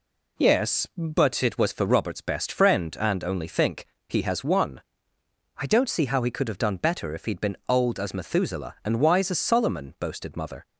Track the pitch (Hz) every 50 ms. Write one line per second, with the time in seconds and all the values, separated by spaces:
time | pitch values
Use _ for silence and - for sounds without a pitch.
0 | _ _ _ _ _ _ _ _ 302 214 127 92 104 - - - - - _ -
1 | 165 160 151 - 156 131 - - 131 120 - - 110 101 - - 104 95 120 110
2 | 82 87 82 - _ - 76 73 - - - - 190 196 160 101 85 80 - -
3 | - 107 98 92 87 87 95 92 80 85 - - 160 104 78 - - _ _ _
4 | _ _ - 110 87 101 95 - - 143 180 196 156 78 67 - _ _ _ _
5 | _ _ _ _ _ _ _ _ _ _ _ - - 131 208 233 269 - - -
6 | 147 113 131 131 120 123 - - 139 117 101 - 120 107 98 90 - 160 175 -
7 | - 78 76 82 - - 101 - - 101 98 - _ - 127 127 123 123 113 -
8 | 101 98 - 95 - - - 175 196 131 90 78 67 62 - _ _ 107 113 113
9 | 135 156 175 190 190 - 180 - - - - 240 240 151 92 78 69 69 - _
10 | 87 82 - - - 78 - 87 78 73 67 65 - _ _